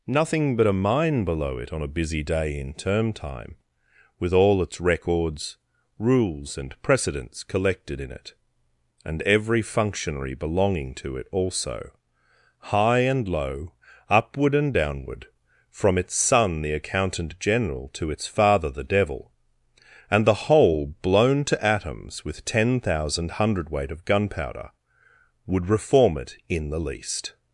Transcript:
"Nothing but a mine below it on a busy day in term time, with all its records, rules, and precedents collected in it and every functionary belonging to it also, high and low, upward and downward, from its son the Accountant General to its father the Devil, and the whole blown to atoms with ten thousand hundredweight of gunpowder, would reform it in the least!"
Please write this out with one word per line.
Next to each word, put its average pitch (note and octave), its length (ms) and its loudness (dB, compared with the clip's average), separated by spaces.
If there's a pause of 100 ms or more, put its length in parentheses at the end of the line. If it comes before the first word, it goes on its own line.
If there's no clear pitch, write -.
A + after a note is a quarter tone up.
"Nothing D3 480 2
but A2+ 100 4
a G2+ 80 4
mine A#2 520 2
below D2 340 -2
it B1 120 -10
on D#2 120 -4
a C#2 100 -6
busy D#2+ 300 -2
day D#2+ 360 -2
in C#2 140 -8
term G#2+ 400 -2
time, C2+ 420 -12 (640)
with F2 140 0
all F#2+ 300 6
its - 180 -8
records, E2+ 760 0 (420)
rules, G#2 580 0
and C2+ 240 -10
precedents C#2+ 640 -2
collected F#2 580 -2
in C2 100 -10
it - 220 -16 (680)
and D#2+ 200 -6
every A2 400 2
functionary D2+ 720 -4
belonging E2 580 -2
to C2+ 240 -8
it B1+ 140 -8
also, F2+ 580 -4 (680)
high A2 400 2
and B2+ 280 0
low, D2 460 -4 (380)
upward C3+ 420 4
and D3 220 2
downward, C#2 520 -2 (440)
from F#2 280 2
its - 160 -4
son G2 460 2
the D2+ 140 -2
Accountant F2 680 -4
General F2 540 -2
to D#2+ 160 -4
its - 180 -8
father G2+ 400 2
the C#2 160 -8
Devil, E2 480 -2 (760)
and G#2+ 160 4
the A2 240 2
whole E2+ 380 4 (140)
blown B2 440 4
to - 200 -2
atoms D2 600 -4
with - 180 -8
ten A#2+ 340 2
thousand D#2+ 540 -2
hundredweight D#2 580 -2
of E2 140 -12
gunpowder, G2+ 680 -2 (760)
would F2+ 240 -2
reform G#2+ 480 4
it - 180 -12 (140)
in D#2 180 -4
the D2+ 120 -4
least!" - 520 -8 (220)